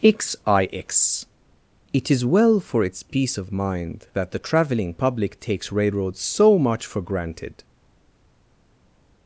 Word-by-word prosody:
X 220 -1 +4
I 100 -2 +5
X - - +2 0.7
It 135 +1 0
is 130 -4 +2
well 215 - +5
for 120 - -1
its 90 -1 -6
peace 135 +1 -2
of 100 0 -8
mind 95 -4 -5
that 95 -2 -4
the - - -5
traveling 125 - 0
public 115 -1 -2
takes 100 -3 -5
railroads 100 -2 -1
so 210 - +5
much 115 -5 0
for 105 - -6
granted. 85 -3 -8
105 Hz, 135 wpm, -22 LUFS, 95-135 Hz, 0.7 s, I